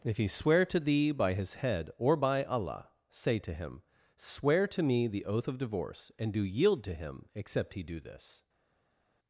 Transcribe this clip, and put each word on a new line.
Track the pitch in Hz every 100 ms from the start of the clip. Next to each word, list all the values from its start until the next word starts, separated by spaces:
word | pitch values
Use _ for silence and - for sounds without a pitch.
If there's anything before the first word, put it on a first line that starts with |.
If | 123 107
he | 101
swear | - 151 165
to | 180 180
thee | 147 143 147
by | 139 95
his | 95 95
head | - 131 90 78 -
or | 120
by | 160 135 135
Allah, | 135 120 85 50 - _ _
say | - - 113
to | -
him: | 82 78 64 _ _ _ _
Swear | - - 139 170 196
to | -
me | 151 120 117
the | 101
oath | - 107 131
of | 127
divorce | 127 101 78 - - -
and | 110
do | 104
yield | 98 101 196 175
to | 98
him | 80 78 67 -
except | 107 - 131 98
he | 101
do | 80 82
this. | 58 - - - _ _ _ _ _ _ _ _